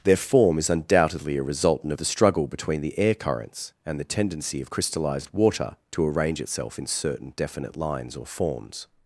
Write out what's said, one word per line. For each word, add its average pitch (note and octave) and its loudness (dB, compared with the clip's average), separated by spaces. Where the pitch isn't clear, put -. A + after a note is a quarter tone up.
Their F#2+ 8
form F#2+ 6
is D#2+ 0
undoubtedly D#2+ 4
a C#2 -2
resultant D2+ 0
of D2 -2
the D#2 -8
struggle E2 4
between D2+ -4
the D2 -4
air G#2+ 2
currents - -6
and D2+ -4
the C#2+ -4
tendency E2 -2
of C2 -10
crystallized D2+ -2
water G2 -2
to E2 0
arrange D#2 -2
itself - -8
in C#2 -10
certain C2+ -6
definite C#2+ -6
lines C2+ -6
or B1 -12
forms. B1 -6